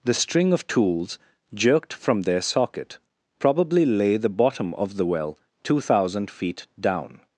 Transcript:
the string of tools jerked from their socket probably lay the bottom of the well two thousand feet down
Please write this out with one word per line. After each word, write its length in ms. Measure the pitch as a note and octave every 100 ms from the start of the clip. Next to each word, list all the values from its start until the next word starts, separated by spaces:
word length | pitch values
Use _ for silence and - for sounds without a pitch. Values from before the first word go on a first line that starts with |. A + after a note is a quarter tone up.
the 120 | B2
string 360 | A#2+ - E3 F#3
of 140 | F3
tools 540 | - B2+ G2 E2+ F2+ - _ _ _
jerked 400 | G2+ A#2 D3+ -
from 300 | - - A2
their 180 | F2+ F2+
socket 560 | - C3+ B2 - - - _ _ _ _
probably 480 | C#3 D3 E3 F3
lay 320 | D3+ G#2 G2+ G#2+
the 160 | A2
bottom 400 | G2 B2+ - F2+
of 240 | - G2+ G2
the 80 |
well 320 | F2 E2 D#2 - _ _
two 180 | - D3
thousand 540 | - A2 F#2 G2+ G2+
feet 360 | - F2+ F2 - -
down 400 | G2+ F2+ C#2 - _